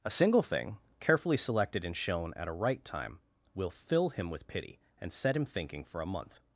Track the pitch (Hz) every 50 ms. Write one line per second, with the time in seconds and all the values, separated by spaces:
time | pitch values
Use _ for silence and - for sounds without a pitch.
0 | _ 107 - - 170 214 226 240 - - - 65 58 - 107 - _ _ _ _
1 | - - 160 156 - 175 156 123 - - 117 107 101 - - 101 85 87 87 -
2 | - - 90 85 85 85 - - 85 82 82 85 104 127 131 127 _ - - 76
3 | 62 55 - - _ _ _ _ _ _ _ 92 92 85 - - - - 165 165
4 | 180 170 - - 90 85 80 73 - - - 90 - - - _ _ _ _ _
5 | - 87 - - - 135 135 151 147 - - 98 80 71 71 73 73 - - 85
6 | 80 92 95 78 58 - - - _ _ _